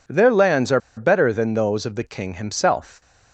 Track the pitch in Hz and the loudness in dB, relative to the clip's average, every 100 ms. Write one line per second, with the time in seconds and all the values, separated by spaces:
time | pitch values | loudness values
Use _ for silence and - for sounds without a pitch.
0 | - 135 247 208 196 143 120 127 _ - | -4 2 2 4 2 2 2 0 _ -4
1 | 117 196 131 107 113 110 107 107 117 107 | 0 2 2 0 -2 0 0 -2 -6 -8
2 | 113 - 95 87 104 - 180 - - - | -10 -10 -10 -10 -10 -2 -2 -2 -8 -20
3 | _ _ _ | _ _ _